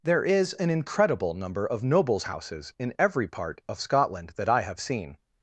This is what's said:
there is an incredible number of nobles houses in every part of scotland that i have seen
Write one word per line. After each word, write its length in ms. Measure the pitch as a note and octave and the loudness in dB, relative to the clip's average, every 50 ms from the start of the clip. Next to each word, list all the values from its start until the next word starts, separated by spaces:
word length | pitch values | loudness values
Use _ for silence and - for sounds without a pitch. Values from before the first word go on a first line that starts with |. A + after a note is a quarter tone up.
| _ | _
there 220 | E3 F3 D#3 - | 2 2 2 4
is 280 | - F#3+ G3 F#3+ F3+ - | 4 4 4 2 0 -2
an 180 | - F#3 E3+ | -2 0 0
incredible 640 | D#3+ D#3+ C#3+ - - - G#3 G3 C3 F#2 G2 E2+ E2 | 2 0 -2 -2 2 2 4 4 4 0 0 -2 -2
number 320 | F#2 F#2+ F#2 F#2 G2 G#2 | -4 -6 -4 -2 -2 -2
of 160 | - B2 G#2+ A#2+ | -2 -2 -2 2
nobles 400 | C3 D3 F#3 F3 B2 A2 F#2 | 4 4 4 4 4 0 0
houses 520 | - - F2+ D2+ - - E2 D#2 D2 - _ - | 0 -6 -8 -8 -8 -10 -10 -10 -10 -14 _ -6
in 140 | B2 B2 - | -6 -6 2
every 300 | - F3 G3+ - C#3 A2 | 2 2 2 2 0 -2
part 340 | E2+ - - F2 E2 D2+ - _ | -2 -4 -6 -6 -6 -6 -10 _
of 140 | - - - | -12 -10 -10
scotland 500 | - - C#3 C#3 C#3 - F#2+ F2+ E2+ E2 - | -2 2 2 2 4 2 -2 -8 -10 -10 -6
that 100 | - G2+ | -2 2
i 140 | - A#2+ B2 | 2 2 2
have 180 | G2 F#2+ F2+ - | 2 -2 -8 -10
seen 380 | - - C3+ A2 E2+ C#2 C#2 _ _ _ _ _ | -6 -4 -4 -4 -4 -8 -14 _ _ _ _ _